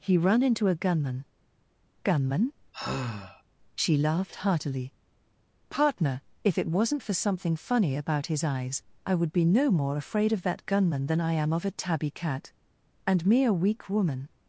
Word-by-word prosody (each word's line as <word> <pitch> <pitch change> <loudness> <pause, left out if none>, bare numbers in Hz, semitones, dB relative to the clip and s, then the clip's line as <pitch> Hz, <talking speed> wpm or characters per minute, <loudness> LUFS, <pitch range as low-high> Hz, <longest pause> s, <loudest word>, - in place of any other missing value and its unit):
"He 185 -2 +4
run 190 +8 +4
into 230 -6 +3
a 185 - +4
gunman?" 155 -7 -1 0.8
"Gunman?" 150 - +1 1.2
she 160 - +3
laughed 155 +6 0
heartily. 145 -9 -2 0.8
"Partner, 170 - +1 0.2
if 205 -6 +2
it - - +1
wasn't 225 - 0
for 205 - -2
something 185 -3 0
funny 170 - 0
about 150 0 -2
his 155 -3 -1
eyes, 135 -3 -2 0.2
I 190 - +2
would 170 -3 0
be 175 -1 +3
no 240 +12 +4
more 140 -7 +1
afraid 210 +9 0
of 210 -4 0
that 180 -1 -3
gunman 180 -9 +1
than 160 +3 +1
I 165 0 0
am 155 0 +1
of 165 +2 -1
a 200 - 0
tabby 165 -6 -2
cat. 145 -3 -5 0.5
And 185 -3 +2
me 235 +7 +5
a 235 - +4
weak 200 +5 0
woman. 160 -10 -1
170 Hz, 165 wpm, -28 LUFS, 150-200 Hz, 1.2 s, me